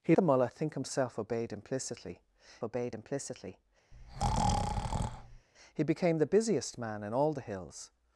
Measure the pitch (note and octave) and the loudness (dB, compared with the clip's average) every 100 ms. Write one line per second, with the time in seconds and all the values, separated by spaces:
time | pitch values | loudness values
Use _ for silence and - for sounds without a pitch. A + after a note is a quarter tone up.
0 | - E3 F3+ C3 A#2+ - D#3 C#3+ C3 - | 6 6 8 6 4 0 -4 -4 -4 -2
1 | B2 - G#2+ A#2 A#2 G#2 - C3+ - A#2 | -2 -2 -4 -4 -4 -8 -6 -6 -4 -10
2 | F#2 F2+ _ _ - - A2+ B2 B2 A2 | -10 -14 _ _ -20 -10 -6 -4 -4 -8
3 | - C#3 - B2+ F#2+ - _ _ _ - | -6 -6 -6 -10 -12 -16 _ _ _ -20
4 | - - G1+ - G1+ G1+ G1+ - G1+ G1+ | -16 -4 0 2 2 2 0 -4 -2 -2
5 | G1+ - - - _ - - - D3+ D#3 | -4 -6 -16 -20 _ -20 -12 -2 0 2
6 | F3 D#3+ C#3+ G3 A3+ D#3 - - A2+ G#2+ | 2 4 4 4 4 0 -2 -8 -6 -6
7 | G#2 A#2+ D3+ C#3+ A#2 F#2+ D2+ - - _ | -2 0 2 0 -6 -8 -8 -14 -18 _
8 | _ | _